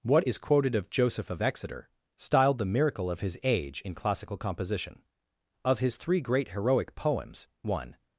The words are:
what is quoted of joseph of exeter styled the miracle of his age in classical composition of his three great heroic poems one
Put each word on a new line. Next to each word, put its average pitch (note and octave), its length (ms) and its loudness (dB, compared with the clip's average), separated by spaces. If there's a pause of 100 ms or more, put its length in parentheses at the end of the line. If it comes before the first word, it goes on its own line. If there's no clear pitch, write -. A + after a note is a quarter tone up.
what C#3 240 4
is B2 120 2
quoted C3+ 400 2
of G2 120 -2
joseph B2 400 0
of F2 120 -6
exeter - 480 -4 (260)
styled C3+ 440 4
the G#2+ 60 0
miracle G2 460 0
of E2+ 80 -4
his F#2 240 -2
age F2 400 0
in F2+ 120 -8
classical G2+ 420 -2
composition F#2+ 640 -4 (640)
of C3 140 2
his B2 180 0
three F3 240 0
great B2+ 280 0
heroic G#2 460 0
poems E2 520 -4 (140)
one D2+ 340 -4 (240)